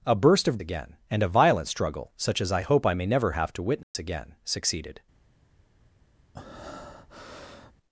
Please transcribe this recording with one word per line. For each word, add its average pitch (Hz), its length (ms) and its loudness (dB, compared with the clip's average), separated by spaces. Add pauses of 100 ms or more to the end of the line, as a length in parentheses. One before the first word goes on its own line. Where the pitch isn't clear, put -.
A 120 120 2
burst 151 320 6
of 135 140 0
again, 82 360 -8 (120)
and 104 120 2
a 98 60 2
violent 110 400 4
struggle, 76 480 -6
such - 240 -2
as 95 140 0
I 92 80 0
hope 143 240 2
I 90 80 4
may 90 120 -2
never 113 260 2
have 80 220 -2
to 90 100 -8
witness - 360 -6
again, 80 360 -10 (100)
succeeded. - 560 -6 (3000)